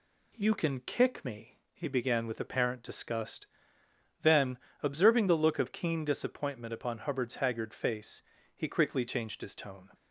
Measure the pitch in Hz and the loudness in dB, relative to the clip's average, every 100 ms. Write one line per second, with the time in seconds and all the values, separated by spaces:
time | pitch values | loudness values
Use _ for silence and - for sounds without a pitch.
0 | _ _ _ - 208 208 147 135 - - | _ _ _ -2 0 2 0 -2 -6 2
1 | 254 254 131 107 - _ _ _ 147 131 | 2 2 -8 -8 -14 _ _ _ -2 0
2 | 123 117 113 113 123 131 123 123 120 - | 2 0 0 -6 -4 0 0 -2 -8 -8
3 | - 117 110 - - _ _ _ _ _ | -4 -4 -4 -10 -16 _ _ _ _ _
4 | _ _ 156 156 131 127 - _ 147 139 | _ _ 4 6 4 -4 -14 _ -4 4
5 | 202 226 196 165 156 151 123 - 170 165 | 6 6 4 4 4 2 -2 -2 -2 0
6 | 151 139 117 - 143 127 117 113 123 117 | 0 0 -2 -4 -6 -4 -8 -4 -4 -4
7 | - 131 117 - 127 117 110 - 135 110 | -4 -2 -4 -2 -2 0 -6 -2 -2 -2
8 | - - _ _ _ _ 151 - 151 135 | -6 -12 _ _ _ _ -4 0 2 2
9 | 120 131 113 - 104 - 104 95 92 - | 0 -2 -4 -8 -8 -8 -10 -12 -18 -20
10 | _ | _